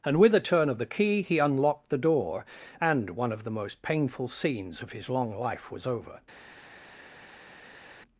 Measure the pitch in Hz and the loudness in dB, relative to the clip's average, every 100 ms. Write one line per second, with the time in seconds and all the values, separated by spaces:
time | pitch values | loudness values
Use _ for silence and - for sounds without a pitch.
0 | 147 151 220 214 - 175 151 113 120 - | 2 6 8 6 4 2 4 0 -4 0
1 | 208 208 180 165 147 135 147 143 _ 139 | 2 2 0 2 2 4 2 0 _ 0
2 | 160 156 87 92 - - - - 165 147 | 2 2 0 -6 -10 -20 -20 -2 0 0
3 | 95 87 120 107 110 110 98 - - 156 | -2 -4 -4 -4 -6 -6 -8 -10 -2 0
4 | 135 - 123 - 170 120 92 - 117 - | 0 -4 -8 -2 -2 -4 -8 -12 -12 -12
5 | - 131 120 101 120 90 - - 127 117 | -4 -2 -2 -4 -6 -6 -10 -10 -6 -6
6 | 85 - - - - - - - - - | -8 -20 -20 -20 -20 -20 -20 -20 -20 -20
7 | - - - - - - - - - - | -20 -20 -20 -20 -20 -20 -20 -20 -20 -20
8 | - | -20